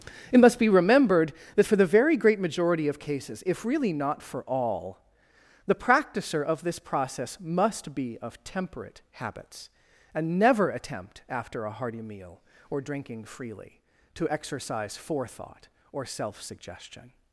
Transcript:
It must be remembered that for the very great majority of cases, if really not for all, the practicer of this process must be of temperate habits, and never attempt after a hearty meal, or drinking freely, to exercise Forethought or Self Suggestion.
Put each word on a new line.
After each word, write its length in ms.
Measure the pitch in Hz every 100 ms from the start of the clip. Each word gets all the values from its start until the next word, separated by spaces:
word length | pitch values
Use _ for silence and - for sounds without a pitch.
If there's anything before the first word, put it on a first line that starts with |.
| - - -
It 80 | 247
must 200 | 240 -
be 100 | 220
remembered 640 | 190 175 269 240 180 160 - - -
that 100 | 196
for 100 | 202
the 100 | 185
very 300 | 208 294 285
great 240 | 214 208
majority 480 | 175 139 170 165 147
of 100 | 139
cases, 440 | - 143 - 110 185
if 180 | 165
really 280 | 226 311 240
not 300 | 151 143 151
for 200 | - 135
all, 580 | - 131 117 92 90 - _ _ _ _ _ _ -
the 80 |
practicer 720 | 190 - 269 285 - - 160
of 180 | 147 160
this 160 | 170 165
process 600 | - 151 127 - 123 -
must 540 | 165 175 214 - -
be 240 | 143 127 113
of 240 | 117 -
temperate 580 | - 190 185 131 98 - _
habits, 580 | - 117 - - - - _ _ _ _
and 240 | 160 160 175
never 320 | 226 226 170
attempt 520 | 120 - 113 95 - -
after 360 | 123 117 127
a 80 | 107
hearty 300 | 107 120 113
meal, 380 | 110 101 90 85 _ _ _
or 100 | 147
drinking 440 | 139 143 131 113
freely, 580 | 107 - 120 107 95 _ _ _ _
to 140 | - 156
exercise 680 | 151 - 135 - 120 104 -
Forethought 720 | - 151 117 - - - - _ _
or 140 | 143 127
Self 340 | - 113 -
Suggestion. 720 | - 95 - 92 - - 123 _ _